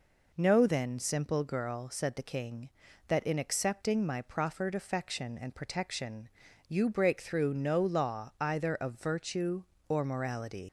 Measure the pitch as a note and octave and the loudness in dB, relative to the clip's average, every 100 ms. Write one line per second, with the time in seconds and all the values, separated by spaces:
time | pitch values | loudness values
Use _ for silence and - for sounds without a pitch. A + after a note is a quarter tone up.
0 | _ _ _ - F3+ G#3+ A#3+ D3 B2 B2 | _ _ _ 2 6 8 8 4 0 -2
1 | - D3+ D3 D3+ D3 C3 A#2+ A#2+ B2+ - | -2 -2 0 0 0 -2 -2 -6 -8 -4
2 | C#3+ - - C3+ A#2 A#2 B2+ _ - - | -4 -4 -6 -6 -6 -10 -12 _ -20 -20
3 | - D#3+ - D#3 C#3 - G3 G3+ G#3+ A3 | 0 0 2 -2 0 0 0 0 0 2
4 | F#3 B2 - - D#3+ - F#3+ G3 - F#3 | 0 -2 -4 -2 -2 -2 -4 -4 -2 -4
5 | - - B2 A2+ B2+ - - - - - | -2 -6 -6 -6 -8 -8 -6 -4 -4 -6
6 | A#2+ A2 A2+ _ - - _ E3 A#3 G#3 | -6 -8 -14 _ -20 -20 _ 0 2 4
7 | F#3+ - - E3 D3 C#3 C#3+ E3 F#3+ E3+ | 4 2 -2 2 2 2 2 4 4 2
8 | C3 A2 A2 _ D3+ D#3 E3 D#3+ C3 A#2+ | 0 -2 -8 _ -2 0 0 0 -4 -4
9 | D#3+ E3 - F3+ F3 F3+ - _ _ D#3 | -2 -2 -2 -2 0 -2 -8 _ _ 0
10 | C#3 C3 C3 A#2 A2+ G#2 F#2 | 0 -2 -2 -4 -6 -8 -8